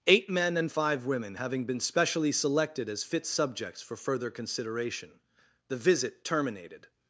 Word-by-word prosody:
Eight 195 +1 +8
men 175 -1 +2
and 165 -2 +1
five 150 -4 0
women 115 -8 -2
having 130 +3 -3
been 125 0 -3
specially 165 +1 +3
selected 150 -5 +1
as 105 0 -3
fit 165 -1 -2
subjects 150 -7 -2
for - - -10
further 125 -3 -2
consideration, 120 -1 -5 0.6
the 130 - -3
visit 180 +6 +2
terminated. 140 - -3
140 Hz, 150 wpm, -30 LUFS, 120-160 Hz, 0.6 s, Eight